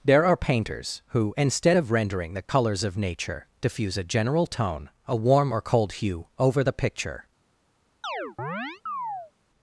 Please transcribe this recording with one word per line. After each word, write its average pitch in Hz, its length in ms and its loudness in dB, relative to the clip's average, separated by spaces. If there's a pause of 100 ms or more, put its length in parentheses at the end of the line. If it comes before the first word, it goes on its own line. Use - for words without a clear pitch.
There 143 220 6
are 175 120 4
painters - 720 -4
who, 110 280 0
instead 143 400 4
of 147 160 2
rendering 95 420 0
the 98 80 -6
colours 110 440 0
of 92 120 -4
nature, 87 500 -6 (120)
diffuse 104 380 -2
a 92 80 -4
general 123 420 0
tone, 80 440 -4 (180)
a 127 80 0
warm 135 340 4
or 113 100 -2
cold 110 320 2
hue, 90 340 -4 (100)
over 131 260 4
the 123 120 2
picture. - 520 -6 (2250)